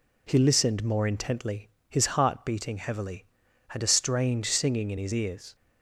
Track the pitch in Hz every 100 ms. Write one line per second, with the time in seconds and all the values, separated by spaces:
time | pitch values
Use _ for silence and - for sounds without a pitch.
0 | _ _ - 135 135 139 123 107 113 107
1 | 107 101 - 120 110 104 - _ _ 139
2 | - - 135 - - 110 120 104 - 107
3 | 98 90 _ _ _ _ _ - 113 -
4 | - 123 127 120 110 - 143 117 104 95
5 | 98 117 101 87 - - _ _